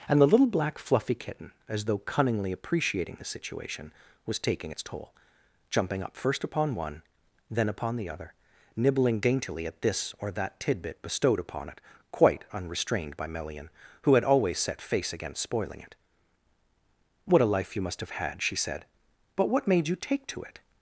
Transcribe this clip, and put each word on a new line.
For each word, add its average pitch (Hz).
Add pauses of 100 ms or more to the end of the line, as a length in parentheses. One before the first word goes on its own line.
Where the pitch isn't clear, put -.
And 147
the 143
little 240
black 156
fluffy -
kitten, - (180)
as 107
though 107
cunningly 110
appreciating -
the -
situation, - (320)
was 110
taking 82
its -
toll, - (560)
jumping 95
up -
first -
upon 151
one, 78 (480)
then 110
upon 117
the 101
other, 87 (420)
nibbling 123
daintily 101
at -
this -
or 104
that 95
tidbit 90
bestowed -
upon 73
it, - (320)
quite 107
unrestrained 82
by 82
Melian, 78 (320)
who 139
had 120
always 120
set -
face -
against 76
spoiling 73
it. - (1300)
"What 175
a 117
life 98
you 104
must 90
have -
had," 76
she -
said. - (500)
"But 190
what 254
made 175
you 175
take -
to -
it?" - (220)